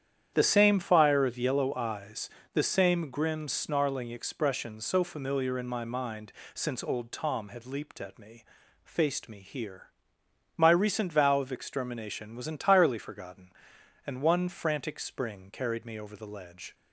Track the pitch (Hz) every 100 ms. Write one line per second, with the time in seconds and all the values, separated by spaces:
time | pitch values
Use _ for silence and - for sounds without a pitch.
0 | _ _ _ - 143 208 208 202 - 175
1 | 151 143 131 120 123 139 135 131 117 104
2 | 101 110 - - _ 156 143 - 180 175
3 | 151 131 160 156 151 - - 143 143 135
4 | 120 117 - - 147 127 120 107 - 185
5 | 175 151 135 139 131 127 123 123 117 123
6 | 123 107 107 - - - - 127 156 123
7 | 120 - 156 127 104 110 120 139 147 -
8 | 98 - 107 117 _ - _ _ _ -
9 | 151 - - 104 95 135 107 92 - _
10 | _ _ _ _ _ - 160 175 208 -
11 | 185 151 143 139 131 131 - 139 123 120
12 | 107 - 107 117 131 156 - 190 160 113
13 | - 98 90 92 92 - - - - _
14 | - 127 147 180 180 - 160 151 156 -
15 | - - 120 101 95 - 123 113 110 107
16 | 104 104 104 104 90 90 - _ _